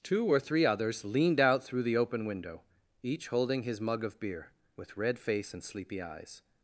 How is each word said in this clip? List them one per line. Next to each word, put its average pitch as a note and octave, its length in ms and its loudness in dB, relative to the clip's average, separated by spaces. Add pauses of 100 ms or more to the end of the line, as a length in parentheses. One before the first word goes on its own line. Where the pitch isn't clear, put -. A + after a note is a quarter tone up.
Two G#3+ 220 2
or D3+ 140 6
three D#3 260 2
others A2 400 0
leaned C#3+ 340 4
out C3+ 240 6
through B2+ 200 -2
the A#2 140 2
open A#2 280 0
window, F2 360 -6 (420)
each C#3 240 -4
holding B2+ 360 0
his A2+ 160 -4
mug A2+ 240 -2
of G#2+ 160 -6
beer, F#2 320 -6 (240)
with - 200 -14
red A#2 240 -2
face G#2 340 -2
and A2 100 -12
sleepy F#2+ 380 -8
eyes. E2 400 -14 (220)